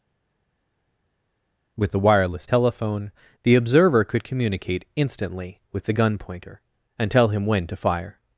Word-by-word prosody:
With 105 Hz, -, -1 dB
the 100 Hz, -, -2 dB
wireless 95 Hz, -3 st, +3 dB
telephone, 110 Hz, -4 st, -1 dB, 0.3 s
the 120 Hz, 0 st, +6 dB
observer 125 Hz, +2 st, +5 dB
could 115 Hz, +3 st, -4 dB
communicate 100 Hz, -8 st, -4 dB
instantly 95 Hz, -9 st, -5 dB
with 100 Hz, -2 st, -8 dB
the 110 Hz, -, -1 dB
gun 110 Hz, -1 st, +1 dB
pointer, 90 Hz, -1 st, -15 dB, 0.4 s
and 110 Hz, -3 st, -2 dB
tell 120 Hz, -3 st, +5 dB
him 105 Hz, -1 st, -3 dB
when 100 Hz, -5 st, 0 dB
to -, -, -9 dB
fire. 85 Hz, -4 st, -4 dB
105 Hz, 135 wpm, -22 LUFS, 95-120 Hz, 0.4 s, the